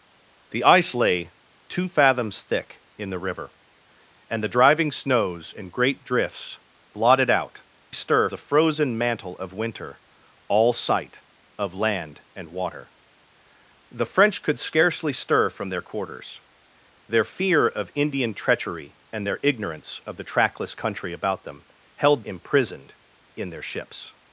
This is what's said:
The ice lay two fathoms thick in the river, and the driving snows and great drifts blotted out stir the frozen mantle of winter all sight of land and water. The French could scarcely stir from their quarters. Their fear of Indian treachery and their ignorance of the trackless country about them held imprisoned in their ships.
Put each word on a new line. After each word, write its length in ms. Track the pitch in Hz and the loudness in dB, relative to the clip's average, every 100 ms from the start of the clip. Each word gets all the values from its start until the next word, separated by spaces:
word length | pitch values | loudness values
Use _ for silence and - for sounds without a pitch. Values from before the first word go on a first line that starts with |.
| _ _ _ _ _ | _ _ _ _ _
The 140 | 117 | 2
ice 300 | 123 180 - | 6 6 4
lay 360 | 120 110 90 85 _ _ _ _ | 2 2 2 -4 _ _ _ _
two 180 | - 180 | -4 0
fathoms 560 | - 135 123 110 - | 4 4 4 -2 -6
thick 380 | - 101 - - _ - | -4 -4 -4 -20 _ -10
in 120 | 101 | -6
the 100 | 92 | -4
river, 320 | 92 87 73 _ _ _ _ _ _ _ _ | -4 -6 -10 _ _ _ _ _ _ _ _
and 140 | 113 | -4
the 120 | 107 | 0
driving 360 | 120 131 151 156 | 6 6 6 0
snows 640 | - 135 123 98 87 80 - | -2 2 2 2 -4 -12 -14
and 140 | 92 | -10
great 320 | 123 127 131 | 0 0 -2
drifts 560 | - 123 87 - - - _ _ _ | -2 0 0 -4 -16 -18 _ _ _
blotted 380 | 104 117 131 123 | 2 4 6 4
out 320 | 101 73 - _ _ _ | 2 0 -12 _ _ _
stir 380 | - - 143 101 | -14 0 2 2
the 80 | 95 | -4
frozen 600 | - 147 160 151 143 113 | 0 2 2 0 -2 0
mantle 400 | 120 113 95 87 | -2 -2 -8 -8
of 140 | 92 | -10
winter 460 | 95 113 - 76 - _ _ _ _ _ | -4 -6 -6 -12 -14 _ _ _ _ _
all 240 | 101 117 | 4 4
sight 500 | 117 - 104 71 - _ _ _ - | 2 0 0 0 -18 _ _ _ -6
of 160 | 98 | -6
land 460 | 95 107 98 78 71 _ - | 0 0 0 -6 -14 _ -14
and 160 | 82 | -10
water. 380 | 87 87 73 65 _ _ _ _ _ _ _ _ _ _ | -6 -6 -6 -18 _ _ _ _ _ _ _ _ _ _
The 140 | 117 | -6
French 380 | 117 - 208 - | -2 4 4 2
could 160 | - 131 | -2 -2
scarcely 520 | - 156 170 - 156 | 0 2 2 2 -4
stir 380 | 131 - 143 101 | -6 0 2 2
from 220 | - 98 | -2 -6
their 100 | 90 | -6
quarters. 600 | - 110 87 65 - - _ _ _ _ _ _ - | -6 -8 -8 -12 -16 -18 _ _ _ _ _ _ 0
Their 160 | 113 | 0
fear 420 | 107 - 190 160 117 | 0 -2 2 4 2
of 240 | 107 98 | 0 -6
Indian 400 | 143 147 139 120 | -2 -2 0 -4
treachery 640 | 104 - 120 104 85 71 _ _ | -2 0 0 0 -8 -12 _ _
and 160 | 110 101 | -4 -4
their 140 | 92 | 0
ignorance 580 | 143 127 95 78 - - - | 0 0 -6 -6 -12 -14 -12
of 80 | |
the 80 | 92 | -12
trackless 500 | 87 - 110 - 98 | -4 0 0 0 -10
country 380 | - 113 98 92 | -6 -6 -6 -8
about 320 | 85 98 92 | -4 -4 -4
them 220 | 78 71 _ _ _ | -8 -16 _ _ _
held 280 | - 147 143 | 0 2 2
imprisoned 680 | 107 92 - 143 113 80 69 - _ _ _ | -2 -12 0 0 0 -6 -16 -20 _ _ _
in 140 | - 95 | -10 -8
their 140 | 80 | -8
ships. 500 | - 95 65 - - _ _ | -10 -10 -10 -14 -18 _ _